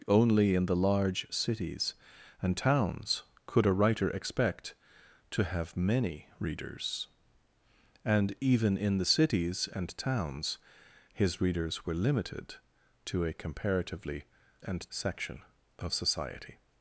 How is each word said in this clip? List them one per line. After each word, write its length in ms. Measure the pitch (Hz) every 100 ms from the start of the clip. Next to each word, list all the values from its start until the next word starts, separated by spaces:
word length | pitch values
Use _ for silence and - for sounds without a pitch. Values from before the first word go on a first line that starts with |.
| -
Only 480 | 104 120 107 104
in 100 | 92
the 100 | 90
large 560 | 90 95 101 98 92 -
cities 600 | - - 107 87 - - - - - - -
and 160 | 92 90
towns 680 | 131 143 92 - - - - _
could 200 | - 120
a 80 | 104
writer 360 | 95 107 110 95
expect 680 | 95 - - 113 - - - _ - - _ _
to 120 | -
have 340 | 87 90 80 -
many 520 | 92 123 107 73 - -
readers, 680 | 85 78 67 - - - - _ _ _ _ _ _ _ _ _
and 320 | 113 107 101 -
even 360 | 135 123 110 95
in 220 | 104 98
the 80 | 87
cities 600 | - 156 95 85 92 -
and 280 | 95 90 -
towns 600 | 131 127 78 67 - - _ - - - _
his 280 | - 95 -
readers 440 | 92 87 82 - -
were 80 |
limited 640 | 82 110 135 - - - - _ _ _ _ -
to 200 | 92 82
a 80 |
comparatively 920 | - 80 73 104 92 87 87 73 73 - _ _ _
and 280 | - 90 -
section 520 | - 98 - - 65 - _ _ -
of 140 | 92
society. 640 | - 85 - 67 - - - _ _